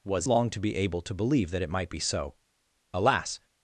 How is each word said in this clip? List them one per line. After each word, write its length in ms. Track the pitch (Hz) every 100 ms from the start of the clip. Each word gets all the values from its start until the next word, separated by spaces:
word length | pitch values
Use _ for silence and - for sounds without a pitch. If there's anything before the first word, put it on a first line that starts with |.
Was 240 | 98 95
longed 300 | 104 117 120
to 80 | 104
be 140 | 104 90
able 240 | 98 87
to 120 | -
believe 360 | 87 113 143 85
that 120 | 90
it 60 | 87
might 220 | 92 90
be 80 | 78
so. 360 | - 95 71 _ _ _ _ _ _
Alas! 460 | 90 113 120 - - _ _